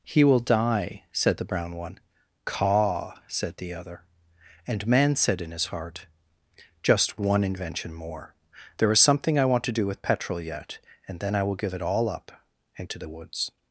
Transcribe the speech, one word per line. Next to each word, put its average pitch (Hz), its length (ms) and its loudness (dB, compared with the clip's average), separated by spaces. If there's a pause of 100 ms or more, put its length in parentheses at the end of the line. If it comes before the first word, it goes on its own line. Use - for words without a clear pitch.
"He - 200 4
will 135 160 8
die," 113 720 2
said - 260 0
the 92 80 -4
brown 85 300 -4
one. 87 240 -8 (460)
"Caw," 98 800 0
said - 300 -6
the 87 160 -8
other. 87 300 -10 (640)
And 104 220 -2
Man 139 280 4
said 92 260 0
in 82 100 -8
his 82 160 -4
heart: 82 400 -10 (720)
"Just - 380 2
one 101 240 2
invention 87 500 -6
more. 82 420 -12 (420)
There 107 140 4
is 110 80 4
something 147 380 4
I 135 120 4
want 123 160 2
to 120 60 -2
do 110 140 0
with 98 160 -4
petrol 92 400 -2
yet, 80 380 -10 (280)
and 90 120 -8
then 101 160 -2
I 101 80 2
will 101 120 0
give 95 180 -4
it 90 80 -6
all 101 280 0
up - 220 -10 (460)
and 92 100 -8
to - 120 -10
the 82 100 -10
woods." 82 420 -10 (180)